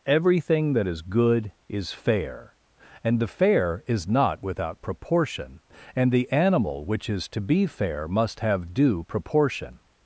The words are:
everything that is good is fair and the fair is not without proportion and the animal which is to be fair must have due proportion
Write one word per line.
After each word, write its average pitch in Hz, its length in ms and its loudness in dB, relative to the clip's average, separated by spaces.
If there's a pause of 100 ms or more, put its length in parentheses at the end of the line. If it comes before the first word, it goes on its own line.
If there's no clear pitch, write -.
everything 156 640 2
that 107 140 2
is 82 160 -2
good 113 480 2 (180)
is 101 240 -6
fair 76 600 -4 (480)
and 117 160 2
the 113 80 0
fair 113 580 2
is 101 220 -2
not 110 340 0
without 90 400 -6
proportion 95 800 -4 (340)
and 127 160 2
the 123 200 2
animal 131 560 0
which 107 200 -4
is 101 200 -4
to - 120 -6
be 98 280 0
fair 78 400 -4
must 107 320 -2
have 90 340 -2
due 104 300 2
proportion - 760 -4 (260)